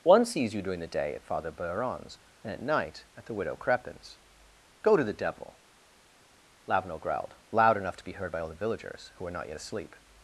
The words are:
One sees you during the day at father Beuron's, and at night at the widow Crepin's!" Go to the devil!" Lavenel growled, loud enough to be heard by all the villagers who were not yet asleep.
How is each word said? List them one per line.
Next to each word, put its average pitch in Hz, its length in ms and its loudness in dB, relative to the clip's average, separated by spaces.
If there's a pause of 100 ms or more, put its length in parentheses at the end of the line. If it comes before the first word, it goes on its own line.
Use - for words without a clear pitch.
One 208 220 10
sees 127 280 -2
you 104 80 -2
during 92 180 -4
the 82 80 -6
day 73 260 -2
at - 100 -10
father 78 280 -4
Beuron's, 87 640 -6 (260)
and 107 80 -8
at 87 100 -10
night 113 440 -2 (100)
at - 120 -18
the 120 60 -8
widow 85 220 -2
Crepin's!" - 640 -4 (640)
Go 214 160 6
to 151 60 4
the 104 100 -2
devil!" - 460 -6 (1080)
Lavenel 92 320 0
growled, 78 360 -6 (160)
loud 113 260 6
enough 95 200 -4
to - 60 -20
be 90 100 -12
heard 90 180 -8
by 82 80 -6
all 80 100 -6
the 80 60 -12
villagers - 600 -8
who 92 100 -10
were 87 60 -8
not 85 160 -8
yet 78 100 -10
asleep. - 400 -10 (280)